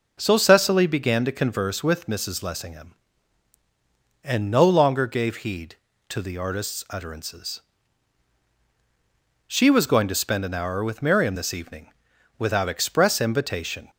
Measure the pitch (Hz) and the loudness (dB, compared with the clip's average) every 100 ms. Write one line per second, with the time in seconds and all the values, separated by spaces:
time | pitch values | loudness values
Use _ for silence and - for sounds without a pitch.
0 | _ - - 220 - 190 - 185 180 151 | _ -6 2 2 8 6 6 2 2 0
1 | 131 117 123 - 131 107 98 98 151 170 | 0 0 0 0 -2 0 -4 -2 -2 -2
2 | - 104 - 90 95 85 90 80 80 _ | -2 -6 -6 -6 -8 -8 -12 -16 -20 _
3 | _ _ _ _ _ _ _ _ _ _ | _ _ _ _ _ _ _ _ _ _
4 | _ _ 135 120 101 120 180 175 143 135 | _ _ -4 -4 0 4 6 6 4 2
5 | 123 123 117 113 113 90 82 - _ _ | -2 -2 -4 -4 -8 -8 -12 -20 _ _
6 | _ 123 95 90 92 95 104 - - 95 | _ -8 -6 -6 -4 -4 -6 -10 -10 -10
7 | 85 80 - 85 - - _ _ _ _ | -10 -12 -14 -12 -14 -14 _ _ _ _
8 | _ _ _ _ _ _ _ _ _ _ | _ _ _ _ _ _ _ _ _ _
9 | _ _ _ _ _ - 262 269 147 120 | _ _ _ _ _ 2 4 4 4 2
10 | 101 95 - 104 95 90 90 95 110 110 | 2 -4 -2 -4 -2 -6 -4 -4 -4 -4
11 | 143 202 135 90 85 90 82 78 78 _ | 0 2 0 -2 -6 -8 -12 -16 -20 _
12 | _ _ _ _ 110 101 92 85 - - | _ _ _ _ -2 0 -2 -4 -2 2
13 | 196 - 117 120 - 90 82 - - | 2 2 0 -2 -2 -6 -6 -10 -14